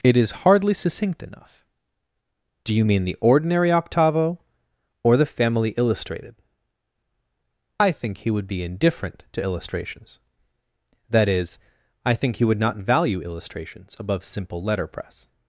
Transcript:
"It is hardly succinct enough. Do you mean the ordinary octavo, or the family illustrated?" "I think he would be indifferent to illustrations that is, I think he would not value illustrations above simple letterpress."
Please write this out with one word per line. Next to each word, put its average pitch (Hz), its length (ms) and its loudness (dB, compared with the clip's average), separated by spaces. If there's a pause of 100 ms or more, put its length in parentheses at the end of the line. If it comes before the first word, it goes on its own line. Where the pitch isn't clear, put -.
"It 123 140 6
is 117 140 4
hardly 202 420 4
succinct - 500 -4
enough. - 420 -20 (960)
Do 110 100 -4
you 110 120 4
mean 98 220 2
the 90 160 -4
ordinary 170 500 4
octavo, 165 680 0 (640)
or 117 140 6
the 147 80 4
family 117 460 0
illustrated?" - 640 -4 (1400)
"I 202 120 2
think 107 260 -8
he 113 140 -4
would 101 160 -2
be 92 160 -4
indifferent 95 680 -2
to - 100 -6
illustrations - 800 -8 (880)
that 110 180 4
is, 92 300 -2 (480)
I 123 80 2
think 120 220 -2
he 120 80 0
would 110 160 2
not 110 180 -2
value 110 440 0
illustrations 85 760 -12
above 98 240 -4
simple 87 380 -8
letterpress." - 680 -6 (200)